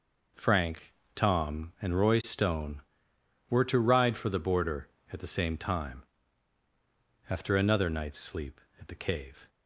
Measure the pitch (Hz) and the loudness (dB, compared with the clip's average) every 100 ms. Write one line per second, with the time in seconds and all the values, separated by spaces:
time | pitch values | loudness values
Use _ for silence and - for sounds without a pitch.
0 | _ _ _ - - 98 85 82 - _ | _ _ _ -4 2 4 2 -4 -14 _
1 | _ - 107 90 76 78 82 _ 98 87 | _ 0 2 2 0 -4 -8 _ -2 2
2 | 107 113 - - 98 80 76 71 _ _ | 4 2 0 -2 0 0 -4 -10 _ _
3 | _ _ _ _ _ 120 127 127 113 127 | _ _ _ _ _ 0 2 2 4 4
4 | 123 110 110 92 87 90 82 73 - _ | 4 0 -2 -2 2 0 0 -4 -8 _
5 | _ 76 - - 82 82 - 90 71 65 | _ -10 -6 -2 -2 -2 -2 -4 -4 -12
6 | - _ _ _ _ _ _ _ _ _ | -18 _ _ _ _ _ _ _ _ _
7 | _ _ - 87 - 98 101 107 87 78 | _ _ -6 -4 0 2 4 2 2 -2
8 | 76 - - 82 71 - _ _ - 87 | -6 -8 -8 -8 -8 -12 _ _ -16 -8
9 | - 80 67 - - _ | -4 -6 -8 -20 -20 _